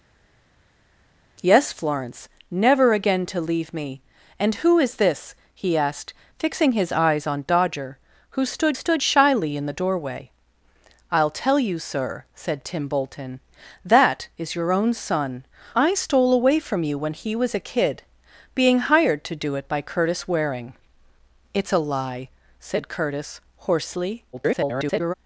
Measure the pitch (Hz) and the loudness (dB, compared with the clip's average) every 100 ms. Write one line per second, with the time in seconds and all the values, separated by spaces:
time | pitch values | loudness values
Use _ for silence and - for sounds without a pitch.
0 | _ _ _ _ _ _ _ _ _ _ | _ _ _ _ _ _ _ _ _ _
1 | _ _ _ - 175 220 277 - 156 143 | _ _ _ -4 6 6 4 -6 -4 -2
2 | 127 - - _ _ 175 226 269 254 214 | -6 -12 -20 _ _ 2 4 6 4 4
3 | 196 185 180 190 160 165 160 165 147 131 | 2 0 -2 -4 -2 -4 -4 -8 -8 -10
4 | _ _ _ _ 208 202 339 339 254 - | _ _ _ _ -2 2 4 4 2 2
5 | 196 143 - - _ _ 185 160 143 - | 2 2 -10 -20 _ _ -2 0 0 -4
6 | - - _ _ 320 - 294 226 180 - | -16 -20 _ _ -6 0 0 2 0 2
7 | 160 151 151 143 139 175 180 151 131 135 | 2 2 -2 -6 0 2 2 -2 -10 -14
8 | _ _ _ - 262 - 311 285 - 320 | _ _ _ -4 -4 0 0 0 -2 0
9 | - 277 285 254 156 143 143 143 185 185 | 2 4 4 4 0 -2 -4 -2 -2 -2
10 | 139 127 127 _ _ _ _ _ _ _ | -4 -10 -14 _ _ _ _ _ _ _
11 | _ 165 151 - 262 285 233 165 - 143 | _ 0 0 0 0 2 2 -4 -4 -4
12 | 127 110 - - - 143 - 165 143 143 | -4 -6 -14 -10 -6 -6 -6 -6 -2 -2
13 | 135 - 131 131 _ _ - - 180 240 | -4 -8 -12 -12 _ _ -20 -20 2 4
14 | 220 131 - - 165 175 170 185 226 226 | 4 0 -10 -10 -8 -4 0 2 0 -2
15 | - 165 135 127 - _ - 226 302 392 | -2 -2 -2 -6 -14 _ -4 0 2 0
16 | - 262 254 254 254 302 - 185 156 143 | 0 2 4 4 4 2 0 -2 -2 -2
17 | 156 156 220 226 240 196 - 247 175 127 | -4 -6 -6 -2 -2 -2 -4 0 0 -2
18 | _ _ _ - - - 254 247 - 311 | _ _ _ -20 -10 2 4 4 4 4
19 | 294 147 - 156 151 139 - 147 - - | 4 0 -4 -6 -4 -4 -4 -6 -4 -2
20 | 165 175 - 170 151 123 120 - _ _ | 0 -2 -2 -2 0 -4 -10 -18 _ _
21 | _ _ _ _ _ 196 190 185 151 135 | _ _ _ _ _ -6 0 0 0 -4
22 | 131 127 131 _ _ _ - 170 - - | -4 -8 -12 _ _ _ -6 -6 -4 -4
23 | 151 143 - - _ _ - 165 - 180 | -4 -4 -10 -16 _ _ -2 0 -2 -6
24 | 180 226 _ 123 - - 143 135 143 - | -6 -6 _ -4 -2 0 -2 -2 -2 -2
25 | 170 180 | -2 -4